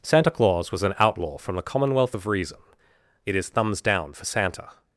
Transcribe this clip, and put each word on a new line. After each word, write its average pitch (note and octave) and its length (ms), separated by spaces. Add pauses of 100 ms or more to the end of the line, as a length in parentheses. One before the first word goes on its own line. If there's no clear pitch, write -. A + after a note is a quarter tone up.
Santa D#3+ 280
Claus F2+ 400
was F#2 120
an G2 140
outlaw F2 400
from - 180
the F2+ 60
Commonwealth C3 540
of F#2+ 120
Reason. G2 340 (680)
It G2 100
is F#2 140
"thumbs A2 320
down" F2 320
for - 120
Santa! - 460 (260)